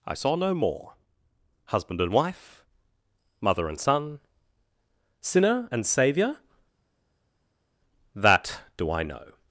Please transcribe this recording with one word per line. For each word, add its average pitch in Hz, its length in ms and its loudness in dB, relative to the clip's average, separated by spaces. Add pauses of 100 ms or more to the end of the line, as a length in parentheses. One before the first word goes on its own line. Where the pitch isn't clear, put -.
I 80 100 -6
saw 143 200 -2
no 185 200 -2
more. 80 380 -4 (720)
Husband 90 360 -4
and 87 100 0
wife? 156 520 -2 (760)
Mother 90 280 0
and 78 120 -10
son? 147 400 -2 (1000)
Sinner 226 500 0
and 113 140 -4
Saviour? 151 520 2 (1800)
That 101 440 6 (180)
do 82 120 -2
I 82 140 -2
know? 73 300 -10 (160)